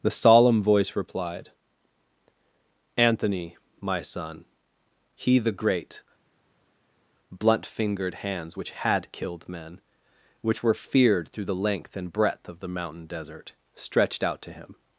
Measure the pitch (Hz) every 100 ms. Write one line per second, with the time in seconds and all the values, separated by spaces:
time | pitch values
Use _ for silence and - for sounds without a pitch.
0 | 104 - 117 117 123 113 101 104 98 104
1 | 92 95 85 87 - _ _ _ _ _
2 | _ _ _ _ _ _ _ _ _ -
3 | 117 110 104 95 85 - _ _ 98 90
4 | 80 92 80 80 - _ _ _ _ _
5 | _ _ - 127 110 95 107 92 - -
6 | _ _ _ _ _ _ _ _ _ _
7 | _ _ _ 92 110 110 - - 104 98
8 | 92 - 101 92 82 95 92 - 113 98
9 | 85 - 87 87 - 87 80 90 _ _
10 | _ _ _ _ 110 110 117 107 - 135
11 | 123 95 80 - 95 92 104 98 - 98
12 | 90 107 107 - - 87 92 90 85 80
13 | 82 85 76 80 - _ _ - - 120
14 | 101 - 90 80 - 82 - - _